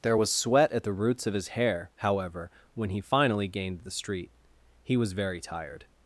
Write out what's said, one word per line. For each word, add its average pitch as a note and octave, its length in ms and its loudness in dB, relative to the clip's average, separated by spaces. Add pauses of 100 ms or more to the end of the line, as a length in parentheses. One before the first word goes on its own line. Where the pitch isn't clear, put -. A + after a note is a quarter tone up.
There A2+ 140 4
was A2 160 4
sweat C3+ 400 4
at A#2 140 -2
the G#2 100 -2
roots A2 320 0
of G#2+ 80 0
his G2 160 -4
hair, F#2+ 480 -2
however, F#2 540 -2 (240)
when G#2+ 160 -2
he G2+ 100 -2
finally A2+ 460 2
gained F#2+ 360 -6
the - 80 -12
street. - 400 -6 (520)
He B2+ 120 0
was A2+ 180 2
very F#2 280 -2
tired. D#2 460 -10 (200)